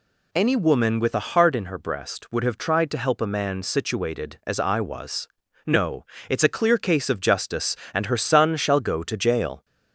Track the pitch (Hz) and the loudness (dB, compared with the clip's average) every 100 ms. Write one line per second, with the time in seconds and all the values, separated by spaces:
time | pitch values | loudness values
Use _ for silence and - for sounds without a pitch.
0 | _ _ _ 165 226 262 160 135 113 113 | _ _ _ 0 2 2 4 4 4 2
1 | 113 110 - 175 175 131 90 92 82 71 | 0 0 0 4 4 2 -4 -8 -4 -4
2 | 69 - - 117 120 113 - 160 165 135 | -6 -14 -4 -2 -2 -2 -2 0 0 -2
3 | 123 - 104 101 101 95 90 143 - 110 | -2 0 -2 -2 -2 -4 -2 -4 -2 -2
4 | 85 80 76 - - 104 87 107 90 65 | -2 -4 -8 -8 -6 -2 0 0 -2 -8
5 | - - - _ _ _ - 127 87 67 | -8 -10 -10 _ _ _ 0 0 0 -6
6 | - - - 131 156 - 226 233 - 156 | -12 -20 -6 2 2 2 2 2 2 0
7 | - 107 110 95 - 80 - - - 98 | 0 0 2 2 0 -6 -6 -8 -6 -6
8 | 104 120 - 151 160 156 - 143 101 82 | -2 -4 4 4 4 0 2 2 2 -2
9 | 82 107 113 120 78 67 _ _ _ | -4 0 0 2 -2 -6 _ _ _